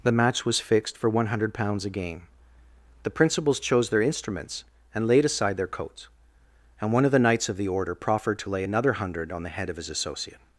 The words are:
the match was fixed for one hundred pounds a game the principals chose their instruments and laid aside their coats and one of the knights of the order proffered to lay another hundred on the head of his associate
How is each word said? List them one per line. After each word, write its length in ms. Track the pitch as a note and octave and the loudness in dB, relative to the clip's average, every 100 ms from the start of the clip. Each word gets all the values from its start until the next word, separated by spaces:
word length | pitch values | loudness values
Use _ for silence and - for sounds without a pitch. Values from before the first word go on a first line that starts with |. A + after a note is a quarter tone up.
the 80 | B2 | 2
match 340 | A#2 A#2+ - | 4 2 2
was 140 | A#2+ A2+ | -2 -2
fixed 380 | - A2 - - | 2 2 2 -2
for 120 | A#2 | 0
one 180 | A2+ A2 | 0 0
hundred 260 | A2 G#2+ | -2 -2
pounds 320 | A2 G#2 G2+ | -2 -4 -2
a 40 | G2+ | -4
game 340 | G2 F2 E2 F2 _ - - - - _ - | -6 -6 -8 -16 _ -20 -20 -20 -20 _ -10
the 60 | - | -8
principals 500 | - D#3+ - D3 C3 | 2 2 4 0 0
chose 300 | - B2 A#2 | 2 2 4
their 120 | A2 | 2
instruments 640 | A#2+ D#3+ - F2+ - - - _ _ | 2 -2 -6 -8 -8 -12 -14 _ _
and 140 | A2 A2+ | -4 4
laid 180 | B2+ | 6
aside 320 | D3 - G2+ F#2+ | 4 0 -2 -2
their 100 | F#2 | -6
coats 400 | - E2+ - - _ _ _ _ _ _ _ | -6 -10 -12 -20 _ _ _ _ _ _ _
and 120 | G#2+ | 0
one 140 | A#2 | 2
of 60 | C#3 | 4
the 80 | C3+ | 4
knights 300 | A#2+ A#2 - | 4 2 -2
of 80 | F#2+ | -4
the 100 | G2 | -2
order 280 | F#2+ F2 | -2 -4
proffered 420 | F2+ - G#2+ - G#2 | -4 0 0 0 -4
to 100 | - | -4
lay 140 | F#2+ | -4
another 320 | F#2+ A2 C3+ | -2 0 0
hundred 380 | G2+ F#2+ E2+ D#2+ | 0 -4 -6 -8
on 100 | E2+ | -8
the 80 | E2+ | -8
head 200 | F#2 F2+ | -6 -8
of 60 | E2+ | -8
his 140 | E2 | -8
associate 500 | D#2 - C#2 - - _ | -6 -6 -8 -12 -16 _